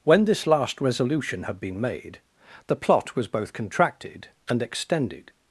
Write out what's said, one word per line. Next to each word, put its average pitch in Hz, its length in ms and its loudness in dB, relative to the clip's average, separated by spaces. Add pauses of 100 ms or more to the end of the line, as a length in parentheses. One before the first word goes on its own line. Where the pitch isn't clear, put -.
When 190 220 6
this 202 220 0
last 151 340 0
resolution 127 600 0
had 95 160 -8
been 95 200 -8
made, 104 420 -6 (440)
the 147 100 0
plot - 400 2
was 117 120 -2
both 107 260 -4
contracted - 760 -2 (200)
and 120 140 0
extended. 117 680 -4 (200)